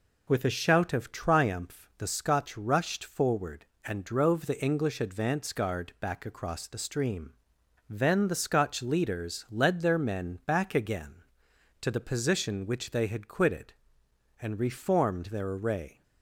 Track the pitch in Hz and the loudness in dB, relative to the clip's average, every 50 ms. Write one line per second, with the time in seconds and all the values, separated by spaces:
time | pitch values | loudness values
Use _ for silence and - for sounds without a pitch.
0 | _ _ _ _ _ - 139 123 - 131 - - - - 160 170 175 - - 120 | _ _ _ _ _ 0 0 2 2 0 0 0 4 6 6 6 4 2 -2 -4
1 | 113 - - - - 165 160 156 143 107 90 90 87 - - - - _ _ _ | -4 -6 -14 -4 2 4 6 6 6 4 0 -2 -6 -10 -14 -20 -20 _ _ _
2 | 107 - - - - - 147 143 135 - - 110 104 113 139 165 170 - - - | -6 -6 -6 -4 2 2 2 2 2 -4 -12 -6 0 2 2 2 2 -2 -8 -10
3 | - - - - 143 127 117 104 92 82 73 76 - _ _ _ - - 104 101 | -10 -12 0 2 2 2 2 0 -2 -8 -10 -14 -18 _ _ _ -8 -6 -6 -6
4 | 92 - 113 127 143 165 170 165 - - 135 - 135 135 151 147 156 151 - - | -4 -2 0 4 4 4 4 2 0 -4 -4 -2 0 0 0 2 0 -2 0 -2
5 | 123 98 92 - 110 117 143 151 - - - - 107 92 90 87 87 - - _ | -6 -4 -2 -2 0 0 0 -2 -4 -6 -4 -2 -2 0 0 -4 -6 -8 -10 _
6 | - 95 90 - - 107 - - - 87 82 - - - - - - - - 147 | -6 -6 -6 -6 -8 -14 -10 -8 -6 -6 -6 -6 -8 -12 -10 -10 -8 -4 -2 0
7 | 139 123 101 87 78 65 - _ _ _ _ _ _ _ _ _ _ - 107 104 | 0 0 -2 -4 -8 -12 -16 _ _ _ _ _ _ _ _ _ _ -12 -4 2
8 | 127 151 180 196 208 190 175 - - - - 151 147 - - - 127 120 147 175 | 2 4 4 4 2 2 0 -2 -2 2 2 2 2 2 -2 -6 -2 0 2 2
9 | 175 113 92 87 85 85 - - - - 104 110 131 165 185 170 165 170 165 165 | 2 0 -2 -4 -4 -8 -8 -10 -12 -8 0 2 4 4 2 2 2 2 2 4
10 | 151 113 98 92 90 87 87 - _ - 151 180 190 - - 143 107 104 107 87 | 2 0 0 -2 -4 -6 -8 -6 _ 0 0 0 0 0 0 -2 0 0 -4 -6
11 | 78 71 76 85 - _ _ _ _ _ _ _ _ _ _ _ - 131 107 117 | -6 -12 -16 -20 -20 _ _ _ _ _ _ _ _ _ _ _ -4 -2 -2 -2
12 | - - 135 120 117 151 190 - - 113 104 98 98 101 120 127 - - - 120 | -4 -2 -4 0 2 0 0 0 0 -2 -4 -4 -2 -4 -4 -4 -4 -4 0 0
13 | 113 101 110 113 104 - - - 185 147 92 - - - - _ _ _ _ _ | 0 0 -2 -8 -8 -10 0 2 2 2 2 -2 -10 -18 -20 _ _ _ _ _
14 | _ _ _ _ _ _ _ _ - 110 107 98 120 123 127 - - - 190 175 | _ _ _ _ _ _ _ _ -6 -6 -2 -2 -2 -2 -2 -4 0 2 4 4
15 | 143 107 92 90 87 98 110 104 98 95 95 95 104 113 107 92 78 67 - _ | 4 4 2 -2 -6 -6 -4 -4 -2 -2 -4 -2 0 0 0 -2 -4 -10 -16 _
16 | _ _ _ _ | _ _ _ _